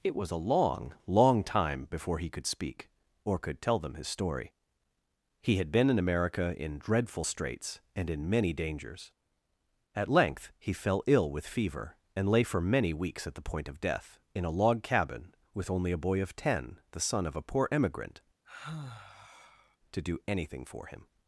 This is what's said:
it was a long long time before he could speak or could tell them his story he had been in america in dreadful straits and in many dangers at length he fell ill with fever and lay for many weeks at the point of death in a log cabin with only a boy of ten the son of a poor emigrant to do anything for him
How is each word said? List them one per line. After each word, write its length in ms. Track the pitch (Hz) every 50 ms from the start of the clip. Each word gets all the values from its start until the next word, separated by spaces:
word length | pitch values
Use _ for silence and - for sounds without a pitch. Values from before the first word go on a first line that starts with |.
| -
it 120 | 196 -
was 160 | - 98 82
a 140 | 90 82 80
long 500 | 104 139 180 165 90 65 - 60 67 - - _
long 380 | - 92 104 123 135 127 110 92
time 420 | - - 107 85 76 69 65 67 -
before 260 | - 80 - 92 85
he 120 | 80 87 76
could 180 | - 76 69
speak 420 | - - _ 87 69 - - - _ _ _ _ _ _ _ _
or 140 | 107 98
could 240 | 85 - 78 69 -
tell 160 | - 117 117
them 160 | 98 76 69 -
his 140 | 76 -
story 440 | - - - 101 87 73 64 52 - _ _ _ _ _ _ _ _ _ _ _ _ _ _ _ _ _ _ -
he 140 | - 107
had 140 | 92 87 76
been 200 | - 113 127 139
in 80 | 127 101
america 560 | 90 92 87 87 87 87 - - 87 87 -
in 220 | - 73 78 73 73
dreadful 440 | - - 110 120 120 - - 90
straits 600 | 80 - - - 85 64 62 - - - - - _ _ _
and 120 | 98 90 80
in 200 | 82 73 76 87
many 240 | 104 117 107 85 78
dangers 580 | 78 80 80 78 71 - 55 - - - - _ _ _ _ _ _ _ _ _ _ _ _ _ _ _ _ _
at 180 | 104 104 90 135
length 380 | 175 143 80 - - - - -
he 160 | _ - - 92
fell 300 | - - 104 95 98 -
ill 220 | - 143 123 85 73
with 180 | 71 73 -
fever 500 | - - 123 110 87 76 65 - - - _ _ _ _
and 140 | 98 98 98
lay 160 | 107 117 123
for 160 | - - 92
many 320 | 85 92 120 139 110 85 80
weeks 340 | 76 92 82 - - -
at 80 | 80 -
the 140 | - - -
point 180 | - 78 73
of 140 | - 71 -
death 380 | - 90 65 50 - - - _ _ _ _
in 120 | 95 87
a 60 | 82
log 320 | 80 90 104 117 117 113 -
cabin 520 | - 131 110 82 67 60 58 - 90 _ _ _ _ _
with 160 | 104 90 -
only 220 | 95 92 90 87
a 140 | 87 82 82
boy 180 | 92 95 95 95
of 140 | - -
ten 420 | - - 156 123 78 60 60 - - _ _ -
the 80 | 80
son 260 | - - - 104 90
of 80 | 78 69
a 80 | 80 -
poor 240 | - - 135 135 -
emigrant 520 | 139 151 131 85 - - 55 - - - _ _ _ _ _ - - - - 151 160 156 143 127 117 107 101 - - - - - - - - - - _ _ _ _ _ _ _
to 100 | - 98
do 160 | 78 85 85 - _
anything 400 | - 104 92 80 - - 65 64
for 180 | - - 57 -
him 240 | - - - - _ _ _ _